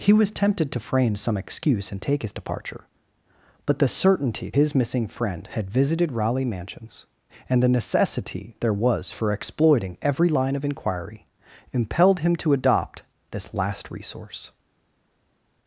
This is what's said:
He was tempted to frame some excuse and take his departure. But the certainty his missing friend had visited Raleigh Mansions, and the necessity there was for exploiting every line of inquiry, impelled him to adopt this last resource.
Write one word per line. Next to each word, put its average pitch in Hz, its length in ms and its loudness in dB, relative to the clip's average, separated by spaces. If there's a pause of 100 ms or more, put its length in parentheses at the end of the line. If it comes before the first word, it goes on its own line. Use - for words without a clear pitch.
He 202 120 6
was 214 180 4
tempted 202 400 0
to 120 80 -4
frame 123 360 2
some 104 220 -2
excuse 101 540 -2
and 98 100 -6
take 143 220 -2
his 104 80 -6
departure. - 560 -8 (800)
But 139 100 2
the 139 100 4
certainty 127 680 0
his 147 180 2
missing 120 340 2
friend 98 440 -4
had 101 180 -4
visited 139 440 0
Raleigh 120 320 0
Mansions, 104 580 -8 (460)
and 123 120 4
the 123 60 4
necessity - 920 0
there 113 120 2
was 101 400 0
for 107 180 -2
exploiting 107 720 2
every 160 300 2
line 135 260 0
of 143 80 -4
inquiry, 104 640 -4 (480)
impelled 170 460 2
him 170 180 2
to 147 160 2
adopt 127 480 0 (300)
this - 220 -8
last 101 360 -4
resource. - 640 -12 (1120)